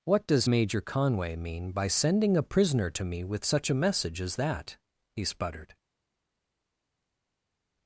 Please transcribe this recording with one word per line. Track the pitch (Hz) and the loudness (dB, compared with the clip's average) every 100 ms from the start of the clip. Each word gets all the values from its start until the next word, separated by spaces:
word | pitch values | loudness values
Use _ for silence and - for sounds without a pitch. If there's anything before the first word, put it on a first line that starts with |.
"What | - 202 | 2 0
does | - 143 123 | 4 2 6
Major | 120 107 107 | 4 4 0
Conway | - 135 139 110 85 | -2 0 2 2 -2
mean | 82 85 82 92 | -4 -6 -6 -4
by | 95 98 | -2 -2
sending | - 147 202 214 180 | 2 2 2 4 2
a | |
prisoner | - 190 196 131 90 | 2 2 4 2 0
to | - | -4
me | 92 87 | -6 -4
with | 90 104 | -4 -4
such | - - - | -2 -2 0
a | |
message | 135 180 - 87 82 | 0 0 -2 -4 -6
as | 90 104 | -6 -2
that?" | 147 92 - - _ _ _ - | -4 -4 -8 -20 _ _ _ -6
he | |
sputtered. | 95 - 87 - - - _ _ _ _ _ _ _ _ _ _ _ _ _ _ _ _ _ _ _ _ | -6 -4 -8 -8 -18 -20 _ _ _ _ _ _ _ _ _ _ _ _ _ _ _ _ _ _ _ _